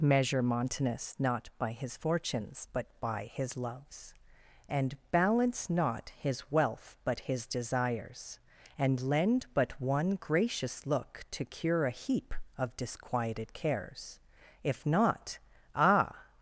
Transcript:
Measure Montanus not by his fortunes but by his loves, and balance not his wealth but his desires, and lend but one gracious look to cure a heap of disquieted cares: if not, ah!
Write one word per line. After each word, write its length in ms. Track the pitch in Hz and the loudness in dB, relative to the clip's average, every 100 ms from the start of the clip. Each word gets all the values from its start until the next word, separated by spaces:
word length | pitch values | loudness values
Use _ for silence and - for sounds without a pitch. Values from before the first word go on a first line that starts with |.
Measure 400 | 147 135 131 131 | 6 6 4 2
Montanus 720 | 123 120 127 - 135 120 - - | 2 2 -2 0 -2 -2 -8 -2
not 300 | 131 120 - _ | 0 0 -6 _
by 140 | 117 | -6
his 240 | 113 127 | -4 -8
fortunes 720 | - 160 165 - 120 107 - - | -4 -2 -2 -2 -6 -6 -14 -8
but 140 | 127 117 _ | -8 -8 _
by 300 | 117 107 107 | -6 -4 -6
his 240 | - 127 | -8 -6
loves, 580 | 127 120 127 139 - - - - - - - - | -4 -6 -8 -16 -18 -18 -20 -20 -20 -20 -20 -4
and 300 | 143 135 139 _ | -2 -2 -4 _
balance 580 | 170 190 233 247 - - | 2 4 4 2 -2 -2
not 420 | 170 147 113 - - | 0 0 -2 -10 -4
his 340 | - 123 - | -4 -4 0
wealth 440 | 151 131 - - - | 2 2 -2 -16 -8
but 180 | - 120 | -4 -4
his 240 | - 127 | -4 -6
desires, 960 | - 127 117 127 123 117 - - - - _ - - - | -4 -6 0 0 0 -2 -6 -14 -16 -18 _ -20 -20 0
and 240 | 135 131 | 2 2
lend 440 | 131 147 190 254 - | 2 2 4 2 2
but 260 | - 123 - | 0 0 0
one 360 | 127 139 175 196 | 0 2 2 -2
gracious 680 | - 156 233 - 123 - - | 0 2 2 -2 -4 -6 -2
look 380 | 139 - - - | -2 -2 -16 -14
to 120 | - | -8
cure 400 | 131 - 160 170 135 | -8 -4 0 2 0
a 40 | |
heap 440 | - - 262 - - - - | -2 -2 -2 0 -4 -4 -4
of 200 | 127 - | -4 -4
disquieted 800 | 123 - - 123 113 113 113 | -8 -8 -4 -2 -2 -4 -8
cares: 680 | - 160 117 - - - - - - - - | -4 -2 -2 -4 -14 -16 -18 -20 -20 -20 -4
if 240 | 147 - 147 | -2 0 2
not, 520 | 165 220 - - - - - - | 4 4 2 -8 -14 -18 -20 -10
ah! 540 | - 160 202 - - - - | 4 6 6 2 -6 -20 -20